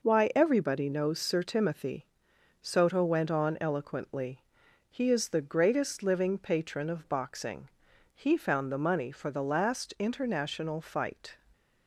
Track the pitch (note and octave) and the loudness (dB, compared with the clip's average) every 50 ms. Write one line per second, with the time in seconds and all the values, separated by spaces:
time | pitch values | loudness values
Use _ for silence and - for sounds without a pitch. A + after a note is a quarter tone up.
0 | - A3+ A3 A3 G#3+ G#3+ - C4 D#4 E4 C4+ G#3 D#3+ C#3+ C3+ C#3+ C#3+ C#3+ C#3 D3+ | 4 4 4 6 4 4 6 4 6 6 6 2 4 2 0 0 0 -2 0 0
1 | D3 D3+ D#3+ - - - - F3 F3 - - A3+ G#3+ E3+ D3 - - C3 C3 D#3 | 0 0 0 -2 -2 0 0 0 0 0 0 2 2 2 0 -2 -6 -8 -8 -8
2 | - _ _ _ _ _ _ _ _ _ _ _ - - - F3+ F3 E3+ F3+ F#3 | -12 _ _ _ _ _ _ _ _ _ _ _ -12 -2 2 4 4 4 4 2
3 | F3+ E3 E3 D#3+ D#3+ D#3 E3+ D#3 D3+ D3+ D#3+ - - D#3+ C#3+ C#3+ C#3+ - - C3+ | 2 2 2 2 2 2 0 0 0 0 -2 -2 -2 -2 -2 -4 -4 -6 -8 -8
4 | - _ - C3+ C3 B2+ C3+ _ _ _ _ _ _ _ _ _ _ _ _ - | -8 _ -6 -6 -6 -6 -8 _ _ _ _ _ _ _ _ _ _ _ _ -2
5 | B3 B3+ B3 A3+ A3+ - - D#3+ C#3+ C#3+ - D#3+ E3+ G3 B3 C#4+ C#4 - - - | 2 2 2 2 0 0 -2 -2 -2 0 2 4 4 4 4 2 0 -2 -6 -4
6 | G3+ F#3+ F#3 F3 F#3 F#3 G3 F#3+ - - F3 D#3+ D#3+ - - C#3+ D3 D#3+ E3+ E3 | 0 0 2 2 2 0 -2 -4 -2 -2 -2 -2 -2 -4 -6 -6 -4 -4 -6 -6
7 | D3+ _ D3+ C3+ B2+ - - - - A#2 F#2+ C2 C3+ - _ _ _ _ _ _ | -6 _ -4 -4 -4 -6 -10 -10 -8 -8 -8 -10 -14 -18 _ _ _ _ _ _
8 | _ _ _ _ - C#4 E4 D#4 - - D3 C3+ C#3 C3 C3+ C#3 D3 E3 F#3 E3 | _ _ _ _ 0 0 0 2 2 0 0 0 0 -2 -4 -2 0 0 0 0
9 | B2+ B2 C#3 - - D3+ C3 C#3+ C#3 C#3 D3 D#3+ G3 A3+ B3+ - - - - _ | -2 -6 -10 -8 -8 -6 -4 -4 -2 0 0 0 0 0 -2 -4 -10 -14 -8 _
10 | G3+ A3 B3 - C4+ A#3+ G3+ D3 C#3+ D3 - - D#3+ D#3+ D#3 D#3+ - - - D3+ | -4 -4 -4 -4 -4 -2 -2 -2 -4 -4 -6 -6 -6 -6 -6 -6 -8 -6 -4 -4
11 | B2+ F#2 - _ - - - _ _ _ _ _ _ _ _ _ _ | -4 -4 -6 _ -20 -20 -20 _ _ _ _ _ _ _ _ _ _